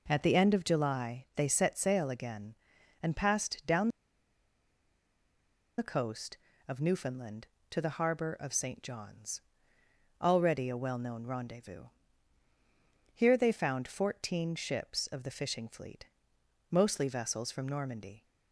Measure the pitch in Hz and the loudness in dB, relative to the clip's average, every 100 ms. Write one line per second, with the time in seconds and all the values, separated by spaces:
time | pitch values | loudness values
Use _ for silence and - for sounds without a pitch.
0 | - 147 170 170 202 202 170 160 147 131 | 0 2 6 8 8 6 4 4 4 0
1 | 120 123 - - 143 - 190 - 190 196 | -4 -8 -8 -2 2 4 2 2 2 2
2 | 143 123 120 107 104 113 _ _ _ _ | 2 -2 -6 -8 -12 -16 _ _ _ _
3 | 165 156 202 208 - - - 165 220 - | -4 0 2 2 -2 -6 0 2 2 -2
4 | _ _ _ _ _ _ _ _ _ _ | _ _ _ _ _ _ _ _ _ _
5 | _ _ _ _ _ _ _ - 233 151 | _ _ _ _ _ _ _ -8 -2 -2
6 | 117 110 - - _ _ - 127 160 185 | -2 -4 -12 -14 _ _ -10 -2 0 0
7 | 131 127 117 107 - _ _ - 156 - | -2 -6 -10 -12 -16 _ _ -2 -2 0
8 | 165 160 160 - 139 - 131 - - 120 | -2 0 -4 -4 -4 -4 -4 -8 -12 -12
9 | 101 104 104 - _ _ _ _ _ _ | -14 -16 -12 -12 _ _ _ _ _ _
10 | _ _ 175 180 170 139 127 123 131 123 | _ _ 4 6 6 2 -2 -2 -2 -2
11 | 120 117 117 127 120 117 110 92 123 _ | -4 -6 -6 -6 -6 -10 -12 -14 -14 _
12 | _ _ _ _ _ _ _ _ _ _ | _ _ _ _ _ _ _ _ _ _
13 | _ - 233 254 240 - 151 131 127 - | _ 4 6 6 4 2 0 -2 -4 -2
14 | 196 - - 175 165 165 - 127 - - | -2 -2 -4 -2 -2 -4 -4 -4 -4 -6
15 | - 139 123 - 139 - 113 - 92 - | -6 -6 -8 -6 -6 -6 -8 -12 -16 -16
16 | - _ _ _ _ _ _ 170 208 - | -20 _ _ _ _ _ _ 4 4 2
17 | 139 127 113 110 120 - 131 143 135 113 | -2 -2 -4 -6 -6 -6 -6 -4 -6 -8
18 | 98 107 _ _ _ | -12 -18 _ _ _